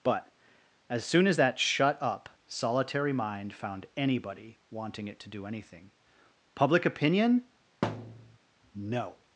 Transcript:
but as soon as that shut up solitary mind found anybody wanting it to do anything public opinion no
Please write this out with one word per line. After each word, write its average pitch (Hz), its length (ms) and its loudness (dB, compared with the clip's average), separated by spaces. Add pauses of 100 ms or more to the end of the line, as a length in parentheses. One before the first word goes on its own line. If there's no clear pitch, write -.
but 107 240 0 (600)
as 120 160 -4
soon 180 220 4
as 170 100 4
that 131 240 2
shut 143 420 2
up 113 280 -4 (180)
solitary 135 680 -2
mind 104 400 -4
found 95 340 -10 (100)
anybody 110 600 -4 (140)
wanting 110 360 -8
it 101 120 -12
to - 100 -18
do 98 160 -10
anything 101 460 -12 (640)
public 151 300 4
opinion 233 600 4 (1300)
no 104 440 -4 (200)